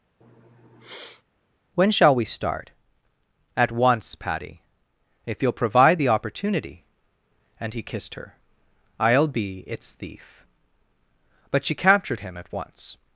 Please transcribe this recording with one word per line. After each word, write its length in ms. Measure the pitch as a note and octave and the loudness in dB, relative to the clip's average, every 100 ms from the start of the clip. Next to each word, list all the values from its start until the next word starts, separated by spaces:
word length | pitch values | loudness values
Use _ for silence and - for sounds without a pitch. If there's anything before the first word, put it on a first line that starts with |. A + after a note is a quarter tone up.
| _ _ A#2+ A#2 A#2 _ - A#2+ A#2 - - - _ _ _ _ _ | _ _ -20 -20 -20 _ -20 -20 -20 -18 -18 -20 _ _ _ _ _
"When 160 | - G3 | 2 2
shall 240 | G#3 D#3 | 6 6
we 100 | B2+ | 6
start?" 460 | A#2 - F#2 - - _ _ _ _ _ _ _ _ - | 0 -2 -4 -4 -10 _ _ _ _ _ _ _ _ -2
"At 160 | A#2+ | 0
once, 420 | A#2 B2+ A#2 - | 2 2 2 -4
Patty. 480 | - F#2+ E2 E2+ F2 _ _ _ _ _ _ - | -8 -6 -6 -8 -18 _ _ _ _ _ _ -10
If 160 | A2 | -2
you'll 160 | B2+ - | -2 0
provide 400 | A#2 B2+ C#3 F3 | 2 6 6 4
the 140 | C3+ | 2
opportunity," 760 | A2 A2 - G3+ F#3 C#2+ E2 _ _ _ _ _ _ _ _ | 0 -2 -6 -4 -4 -6 -16 _ _ _ _ _ _ _ _
and 140 | A2+ | -8
he 100 | A#2 | -8
kissed 320 | - A2 - | -8 -8 -8
her, 220 | - - _ _ _ _ _ _ _ | -14 -16 _ _ _ _ _ _ _
"I'll 280 | A2+ B2 D#3 | 2 4 2
be 320 | B2 G2+ F#2+ | -2 -6 -8
its 340 | - A2+ - | -10 -8 -8
thief." 520 | - F2+ - - - _ _ _ _ _ _ _ _ _ _ _ | -10 -14 -14 -20 -20 _ _ _ _ _ _ _ _ _ _ _
But 140 | C#3+ | -2
she 100 | - | -2
captured 460 | D3+ F#3 G3 - A#2+ | 0 4 4 2 -8
him 160 | F#2+ F2 | -8 -12
at 160 | - | -10
once. 460 | G2+ - - - - _ | -10 -10 -14 -16 -16 _